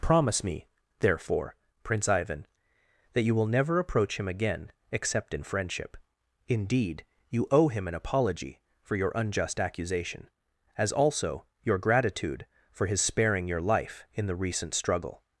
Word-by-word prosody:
Promise 160 -10 +5
me, - - -5 0.3
therefore, - - +1 0.3
Prince 110 -1 0
Ivan, - - +1 0.7
that 120 - +3
you 115 0 +3
will 110 0 +3
never 135 +9 +3
approach 115 - +1
him 100 - -3
again 100 +4 -2 0.2
except - - -1
in 70 - -5
friendship 95 +1 -4 0.5
indeed, 110 - 0 0.2
you 120 0 0
owe 155 +3 +7
him 105 -8 -4
an 85 - -5
apology 80 -3 -1 0.2
for 105 - -3
your 95 - 0
unjust 110 -3 -1
accusation, 85 0 -3 0.5
as 105 -1 +2
also 145 +1 +1 0.2
your - - +3
gratitude - - +1 0.3
for - - -1
his - - +1
sparing 105 -5 +3
your 85 -2 -2
life 110 +5 0
in 110 - -2
the 90 -3 -2
recent 90 0 -3
struggle." - - -1
105 Hz, 150 wpm, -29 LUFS, 95-120 Hz, 0.7 s, owe